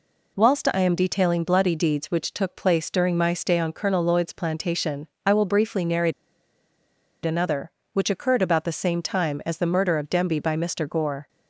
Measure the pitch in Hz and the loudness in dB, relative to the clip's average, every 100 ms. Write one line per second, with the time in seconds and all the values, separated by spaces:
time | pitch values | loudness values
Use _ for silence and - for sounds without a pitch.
0 | _ _ _ - 226 285 - 190 185 170 | _ _ _ 2 2 4 0 2 2 2
1 | 185 - 180 170 165 185 190 160 160 147 | 0 2 2 2 2 2 2 2 0 0
2 | - 170 - - 190 - 190 165 - 185 | 0 -2 -2 -4 -6 -2 0 0 0 -2
3 | 180 170 170 175 - 175 160 - 202 185 | 0 2 0 -2 0 0 0 -2 -2 0
4 | 170 175 170 - 165 156 175 165 156 143 | 2 0 -2 -4 -6 -4 -4 -2 -4 -4
5 | 156 _ - 208 196 202 220 196 170 170 | -8 _ 0 2 2 2 0 -2 0 0
6 | 170 - _ _ _ _ _ _ _ _ | 0 -2 _ _ _ _ _ _ _ _
7 | _ _ 165 165 175 143 - _ _ - | _ _ -4 -2 -2 -2 -6 _ _ -4
8 | 185 - - 247 180 165 - - 180 170 | -2 -2 0 2 2 2 0 -2 -2 -2
9 | - 190 160 143 - 165 170 180 185 160 | -2 -2 -2 -2 -6 -2 0 2 0 0
10 | 151 175 180 156 156 156 165 - 147 160 | 0 -2 0 -2 -2 -2 -4 -4 -4 -2
11 | 151 139 143 _ | -2 -4 -10 _